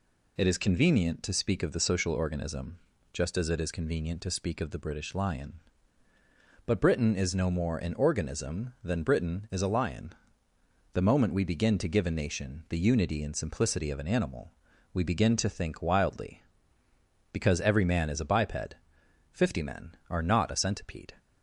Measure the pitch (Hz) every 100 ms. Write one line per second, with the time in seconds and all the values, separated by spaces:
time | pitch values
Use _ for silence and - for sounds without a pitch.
0 | _ _ _ - 92 90 104 87 170 135
1 | 85 - - 98 - 92 80 82 - 90
2 | 87 71 78 73 71 69 67 87 _ _
3 | _ - 87 - 82 80 78 - 80 82
4 | 78 85 95 - 87 80 78 78 78 73
5 | - 92 98 69 71 87 _ _ _ _
6 | _ _ _ _ _ - - 104 165 156
7 | 113 95 92 95 92 90 85 80 87 -
8 | 147 127 69 71 76 85 123 - 85 85
9 | 78 143 85 92 101 95 95 113 110 58
10 | - - _ _ _ _ _ _ _ 90
11 | 95 143 104 90 90 80 113 101 87 104
12 | 87 80 73 - 69 73 - 85 101 127
13 | 80 78 73 - 78 - 92 - 73 69
14 | 76 120 76 62 50 _ _ _ _ 95
15 | 85 85 110 113 - - 82 76 82 95
16 | 85 - 55 - _ _ _ _ _ _
17 | _ _ _ 92 104 87 104 107 90 87
18 | 78 71 73 104 107 65 50 - _ _
19 | _ _ _ - 180 90 71 50 82 -
20 | _ 87 82 113 82 73 95 101 - -
21 | - - _ _